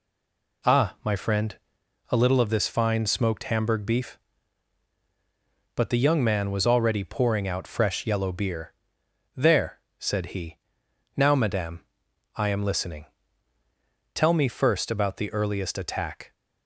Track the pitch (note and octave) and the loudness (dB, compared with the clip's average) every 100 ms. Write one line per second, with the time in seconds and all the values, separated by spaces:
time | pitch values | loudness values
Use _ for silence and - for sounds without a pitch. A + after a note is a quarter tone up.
0 | _ _ _ _ _ _ - C#3 G#2+ - | _ _ _ _ _ _ 2 4 2 -2
1 | A2 G2+ - G#2+ G#2+ - _ _ _ _ | -4 -2 0 0 -2 -8 _ _ _ _
2 | _ A#2 B2 C3 A2 G#2+ - - A2+ A2+ | _ 2 4 4 2 0 0 0 0 0
3 | G#2+ - A2+ A2+ - A2+ A2 A2 G2+ A#2+ | -2 0 0 0 -2 -2 0 -2 0 -2
4 | B2+ - _ _ _ _ _ _ _ _ | -2 -16 _ _ _ _ _ _ _ _
5 | _ _ _ _ _ _ _ - A#2 A#2+ | _ _ _ _ _ _ _ -4 0 2
6 | C#3 E3 A#2 G#2 G2+ G2 A#2+ A#2+ A2+ G#2+ | 2 4 2 2 0 0 2 2 2 0
7 | F#2+ - B2 G#2+ G2 F2+ - - G#2 - | -4 -2 0 0 -2 -4 -6 0 0 0
8 | - G2+ F#2+ F2+ G2+ E2+ D#2+ _ _ _ | -2 0 0 -2 -4 -4 -10 _ _ _
9 | _ _ _ - D3+ D3 D#2+ - _ _ | _ _ _ 0 4 4 0 -10 _ _
10 | - G2 F2 F#2+ E2 - _ _ _ _ | -4 -4 -4 -8 -8 -12 _ _ _ _
11 | _ - C#3 C#3+ A2 F#2+ E2 E2+ _ _ | _ 0 2 4 2 -2 -4 -8 _ _
12 | _ _ _ - G#2 G2+ G2+ F#2+ F#2 D2+ | _ _ _ -4 -2 0 0 -2 -6 -10
13 | D2+ _ _ _ _ _ _ _ _ _ | -14 _ _ _ _ _ _ _ _ _
14 | _ - D#3 E3+ C3 - C3 G2+ - G#2 | _ 0 2 4 0 2 0 0 -2 -2
15 | G2+ - G#2 G#2+ G#2 G2+ F#2+ - F2 - | -2 -2 -4 -2 -2 -2 -4 -6 -6 -6
16 | E2 - - _ _ _ | -6 -8 -20 _ _ _